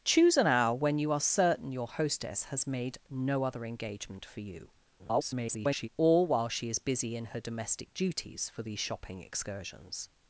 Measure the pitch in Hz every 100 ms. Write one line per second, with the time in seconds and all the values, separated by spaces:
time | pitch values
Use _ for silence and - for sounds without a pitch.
0 | - - 339 330 185 123 117 123 147 147
1 | 151 147 - - 180 160 139 127 120 -
2 | 151 - - - - 135 - 131 127 -
3 | _ 131 131 139 131 123 117 117 113 104
4 | - 95 - - 104 85 - _ _ _
5 | 98 117 - 127 117 110 139 139 - -
6 | 160 165 180 127 113 - 117 113 - 127
7 | 117 117 113 120 117 113 107 - - -
8 | 185 - - - - - 110 104 - 110
9 | - 92 - - - 101 - - 92 92
10 | - _